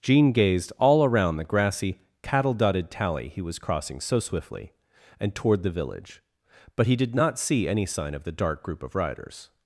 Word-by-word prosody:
Jean 140 +1 +6
gazed 95 -6 +2
all 145 +4 +7
around 105 - +3
the 80 - -5
grassy, 100 +1 0 0.2
cattle 135 -2 +1
dotted 95 -6 +1
tally - - -4
he 95 - -9
was 85 -2 -7
crossing - - -5
so - - 0
swiftly, - - -7 0.5
and 100 0 -3
toward 105 -3 +2
the 100 - -1
village, 85 -8 -8 0.5
but 120 - +3
he 125 - +5
did 125 -1 -1
not 155 -1 +2
see 130 - +1
any 100 0 0
sign 75 -5 -5
of 70 - -11
the 85 - -7
dark 80 - -3
group - - -8
of 65 - -12
riders. - - -6
100 Hz, 195 wpm, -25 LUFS, 90-130 Hz, 0.5 s, all